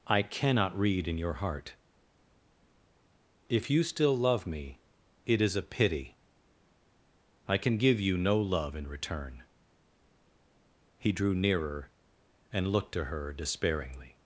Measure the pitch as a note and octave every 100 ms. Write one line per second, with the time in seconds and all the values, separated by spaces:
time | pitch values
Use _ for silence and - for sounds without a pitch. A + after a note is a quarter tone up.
0 | - G#2 G2+ - C#3 B2 F#2+ F#2+ G#2 F#2
1 | F2 D#2+ E2+ D#2+ F#2+ D2 - - _ _
2 | _ _ _ _ _ _ _ _ _ _
3 | _ _ _ _ _ A#2 - D3 D#3+ -
4 | D3 B2+ B2 A#2+ F#2 D#2 C2+ C2 _ _
5 | _ _ - A2+ G#2 F#2+ - - G#2 D2+
6 | C2+ _ _ _ _ _ _ _ _ _
7 | _ _ _ _ - G2 B2+ A2 C3 A2+
8 | F#2+ F2+ F2+ G#2+ G2+ F2 D2 D2+ C#2+ C#2+
9 | - D#2+ C#2 B1+ - _ _ _ _ _
10 | _ _ _ _ _ _ _ _ _ _
11 | G#2+ F#2+ G2 F#2 G2 F#2 D2+ D2 D2 _
12 | _ _ _ _ _ G#2 F#2+ G2+ - F2+
13 | C#2 D2+ D2 C#2+ D2+ - E2+ D#2 C2 C2
14 | B1+ _